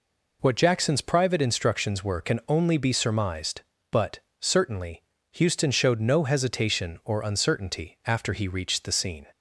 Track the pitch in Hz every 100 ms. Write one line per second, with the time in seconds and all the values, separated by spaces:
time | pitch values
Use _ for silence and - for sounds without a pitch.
0 | _ _ _ _ 135 120 170 180 - 139
1 | - 170 185 175 127 - 120 101 - 98
2 | 101 87 - 117 - 151 170 160 131 120
3 | 120 110 101 80 - - _ _ _ 120
4 | 98 - _ _ - 185 - 101 87 82
5 | _ _ _ - 170 - 151 - 131 117
6 | 110 151 131 143 127 - 110 - 87 82
7 | - 107 107 101 - 139 95 - 80 _
8 | - 113 - 101 98 92 90 - - -
9 | 95 78 71 _